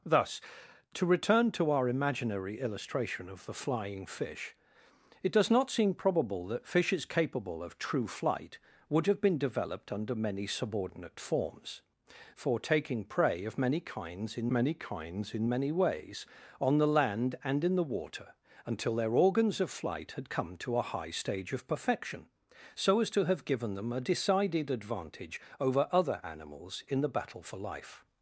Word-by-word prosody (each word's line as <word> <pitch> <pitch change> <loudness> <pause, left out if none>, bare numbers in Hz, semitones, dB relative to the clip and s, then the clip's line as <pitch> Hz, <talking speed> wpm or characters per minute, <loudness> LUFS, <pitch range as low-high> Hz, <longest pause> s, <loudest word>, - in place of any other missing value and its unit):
Thus, - - +3 0.5
to 185 - +1
return 215 +6 +5
to 165 -4 +2
our 135 -3 +3
imaginary 120 -7 -1
illustration 100 -6 -4
of 95 -1 -14
the - - -8
flying 100 -8 -4
fish, - - -7 0.7
it 185 - +1
does 215 0 +5
not 260 +3 +6
seem 210 -6 +3
probable 120 - +1
that 115 +4 -5
fishes 180 -3 +3
capable 130 - -1
of 85 -1 -11
true - - -1
flight - - -3 0.3
would 155 +2 +3
have 205 0 +3
been 195 -5 +5
developed 140 -4 -3
under 105 +4 -3
many 100 -3 -3
subordinate 105 -4 -4
forms, - - -3 0.5
for 120 - 0
taking 145 -7 +1
prey 90 +4 +2
of 110 - -6
many 135 +4 +2
kinds 100 - -8
in 120 +1 -1
many 125 +5 +3
kinds 100 - -7
in 115 +1 0
many 130 +4 +1
ways, 180 +3 0 0.3
on 140 +2 +4
the 150 0 +5
land 130 -5 +3
and 140 +3 0
in 180 +1 +3
the 180 - +3
water, 135 - -7 0.3
until 115 - -1
their 115 0 +1
organs 200 - +5
of 190 - +1
flight - - -5
had - - -9
come 90 +2 -3
to 120 +7 -3
a 120 - +1
high 80 0 -5
stage 95 +2 -3
of - - -5
perfection, - - -2 0.5
so 195 +3 +4
as 225 - +2
to 200 -2 +2
have 185 -7 +1
given 120 -7 -1
them 115 +5 -4
a 125 - -2
decided 170 0 +2
advantage 105 - -6 0.2
over 135 +2 +3
other 180 -3 +3
animals 80 +2 -10
in 135 0 +1
the 150 - -1
battle - - -5
for - - -10
life. - - -10
130 Hz, 170 wpm, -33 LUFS, 105-165 Hz, 0.7 s, not